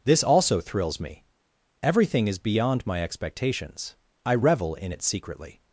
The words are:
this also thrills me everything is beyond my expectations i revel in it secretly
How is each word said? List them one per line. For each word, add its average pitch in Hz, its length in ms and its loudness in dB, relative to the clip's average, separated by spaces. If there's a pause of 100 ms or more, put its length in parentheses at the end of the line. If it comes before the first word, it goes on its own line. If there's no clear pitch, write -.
this 151 200 4
also 123 380 4
thrills 85 380 -4
me - 260 -10 (580)
everything 156 440 2
is 95 120 -2
beyond 117 480 0
my 87 160 -2
expectations - 920 -6 (300)
i 123 80 2
revel 120 400 2
in 92 180 -8
it 87 140 -8
secretly - 580 -8 (120)